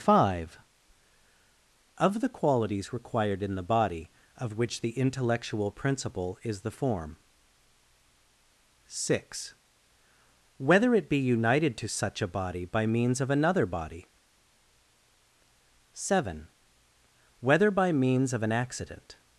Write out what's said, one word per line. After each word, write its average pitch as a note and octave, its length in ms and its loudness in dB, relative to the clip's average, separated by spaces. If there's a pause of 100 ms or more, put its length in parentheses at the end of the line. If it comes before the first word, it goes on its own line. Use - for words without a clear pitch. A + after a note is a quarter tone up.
Five, G2 560 2 (1400)
Of G3+ 220 2
the C4 80 -2
qualities A2 640 0
required G#2 520 -2
in G2 100 -4
the F#2+ 80 -4
body F2+ 480 0 (260)
of G#2+ 220 -8
which A#2+ 240 -2
the A#2 160 -4
intellectual A#2+ 720 -2
principle G2+ 720 -4
is G#2 200 -6
the A2 100 -6
form? F2 460 -4 (1700)
Six, - 680 -6 (1040)
Whether G3+ 380 4
it F3 160 0
be D3 80 2
united B2 640 2
to A2 100 -8
such - 320 -6
a G#2 60 -2
body F2+ 360 -6
by A2 220 -2
means A#2+ 340 0
of C3 100 -2
another D3+ 360 2
body? E2+ 400 -8 (1900)
Seven, F#2 560 -2 (960)
Whether E3 280 4
by F#3 220 2
means C3 400 4
of A2+ 100 -2
an A2 120 0
accident? - 680 -6 (200)